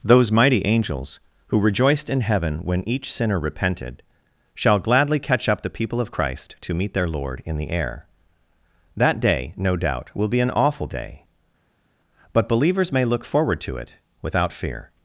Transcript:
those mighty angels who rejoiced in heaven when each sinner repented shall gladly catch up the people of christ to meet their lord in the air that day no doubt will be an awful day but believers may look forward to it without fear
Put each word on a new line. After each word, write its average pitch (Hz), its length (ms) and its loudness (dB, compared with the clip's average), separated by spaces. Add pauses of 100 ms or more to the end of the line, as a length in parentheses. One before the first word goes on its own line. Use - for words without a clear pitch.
those 117 280 6
mighty 117 340 4
angels 90 540 -2 (280)
who 110 120 0
rejoiced 117 500 2
in 135 120 0
heaven 85 420 0
when 90 240 -2
each 131 240 -4
sinner 107 280 0
repented 76 600 -4 (540)
shall 107 240 4
gladly 143 400 2
catch - 300 0
up 104 140 0
the 92 60 -4
people 113 300 -4
of 113 140 -4
christ - 500 -6
to 87 140 -4
meet 92 180 -2
their 92 140 0
lord 69 380 -4
in 78 120 -4
the 76 140 -4
air 73 360 -4 (880)
that 131 240 2
day 80 380 0
no 92 180 0
doubt 69 400 -2
will 104 140 0
be 120 120 2
an 123 100 0
awful 127 360 0
day 58 380 -10 (1080)
but 113 160 2
believers 170 420 2
may 131 140 2
look 117 180 0
forward 131 380 0
to 64 160 -6
it 60 160 -12 (280)
without 90 300 0
fear 60 400 -8 (140)